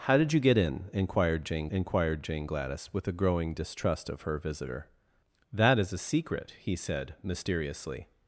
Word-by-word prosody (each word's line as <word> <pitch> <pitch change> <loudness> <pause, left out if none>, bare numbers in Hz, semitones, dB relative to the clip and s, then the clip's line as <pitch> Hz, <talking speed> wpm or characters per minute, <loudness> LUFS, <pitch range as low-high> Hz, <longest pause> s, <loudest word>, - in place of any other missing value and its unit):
"How 135 0 +7
did 155 +1 +4
you 160 - +7
get 130 -4 +7
in?" 95 -1 +1
inquired 95 -5 +1
Jane 80 0 -3
inquired 85 -5 0
Jane 75 -2 -4
Gladys, 70 -3 -5
with - - -4
a - - +1
growing 85 -3 +1
distrust - - -3
of - - -8
her 75 -1 -2
visitor. 70 -5 -7 0.6
"That 115 +3 +7
is 95 -2 0
a - - -3
secret," 150 - -2
he - - -3
said, 70 -2 -5
mysteriously. 85 -5 -4
85 Hz, 175 wpm, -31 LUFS, 75-100 Hz, 0.6 s, How